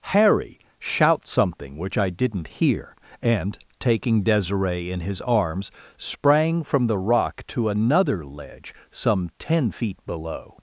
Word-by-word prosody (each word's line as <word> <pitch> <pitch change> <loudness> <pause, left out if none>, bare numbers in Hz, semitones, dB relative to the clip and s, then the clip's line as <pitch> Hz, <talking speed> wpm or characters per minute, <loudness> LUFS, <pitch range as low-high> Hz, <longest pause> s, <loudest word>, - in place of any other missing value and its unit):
Harry 205 +1 +3 0.2
shout - - +3
something 70 -5 -1
which 95 +4 -5
I 100 -2 +2
didn't 95 -3 -2
hear, - - -1 0.3
and, 105 -5 0 0.2
taking 115 -3 +2
Desiree 95 -4 0
in 90 - -4
his 95 +2 -5
arms, 100 -6 0 0.3
sprang 155 +3 +3
from 140 -4 +1
the 110 -3 +1
rock 110 +6 0
to 115 -3 -1
another 110 - +2
ledge 70 +1 -13 0.2
some 95 -6 0
ten 160 -9 +1
feet 105 -2 -5
below. 80 -1 -7
105 Hz, 135 wpm, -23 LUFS, 90-120 Hz, 0.3 s, Harry